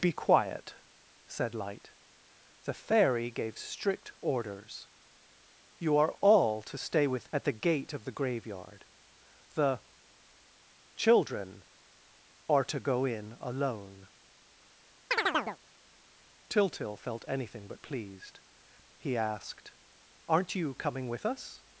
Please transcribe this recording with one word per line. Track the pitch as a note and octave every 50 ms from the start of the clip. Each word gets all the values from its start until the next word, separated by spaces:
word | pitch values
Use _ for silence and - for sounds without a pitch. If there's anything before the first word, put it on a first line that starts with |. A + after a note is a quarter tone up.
"Be | - F3
quiet," | - - - - F3+ C3 G#2+ G2 - - - - - - - - - - - _ - - -
said | - - - C3 A#2 A2
Light. | A2 G2+ G2+ G2+ - - - - - - _ - - - _ - - - - - - -
"The | - B2+
Fairy | - - - A3 A3+ F#3+ C#3 B2 A#2 A#2 A#2+
gave | A2 - A#2 A2+ G#2+
strict | - - - - - - G3+ F#3+ - - - - -
orders. | - D#3+ C3+ B2 A2 G#2+ G2 G2 G#2 - - - - - - - - - - - - - - - - - - - - - -
You | - E3+ D#3+ D3+
are | D3 D3+ - - -
all | - G3 A3 F#3+ C3+ A2 G#2+ A2 -
to | - -
stay | - - - - D#3+ D3
with | C3+ B2+ B2 - -
at | - C#3+ -
the | D3 A#2+
gate | A2 - E3+ E3 C#3+ C3+ - -
of | B2+ G#2+
the | C3+
graveyard; | G#2+ - C#3 B2+ B2 A#2 - A2+ G2+ F#2 F2+ G2+ G#2 G2+ - - - - - - _ - - - - - - _ -
the | D#3+ D3 C#3 C3 A#2 - _ - _ _ _ _ _ - _ _ - _ _ _ _ _ _ - - - - _
Children | - - A3+ A#3+ G#3+ D3 - C3 G#2+ G2 F#2 F#2+ G2+ - - - - _ - _ _ _ - - - _ _ - _ _ -
are | D3+ C#3 C3
to | - - C3+
go | G#2 C#3+ B2+ B2 C3+
in | C3 A#2 G#2+ G#2 G#2+ A2+ -
alone." | - B2 B2 C3+ C#3 C3+ A#2 G#2 G2+ G2 G2 F#2+ G2 - - - - - - - - - - - - - - _ - - - - - _ B4 B4 E4+ D4 C4 - G#3 G#3+ F3+ - - - - - - - - - - - - - - - - - - -
Tyltyl | - G#3+ G3+ F#3+ - - C3 G#2+ G#2
felt | - - B2+ A2+ A2+ -
anything | - C#3+ C3+ B2 G#2 - A2 G2+
but | G2+ - -
pleased. | - - D3+ B2 G#2+ G2 G2 F#2+ - - - - - - - - - - - - - - - -
He | - C#3 B2
asked: | A#2 A2 A2 G#2+ G#2 - - - - - - - - - - - - - _ - - - -
"Aren't | D#3+ F3 F#3+ - -
you | F#3+ E3+ C#3+ B2+
coming | - - D3+ B2 C3 C3 A#2+
with | A#2 A#2+ -
us?" | G#3+ C4 - - - - - - - - -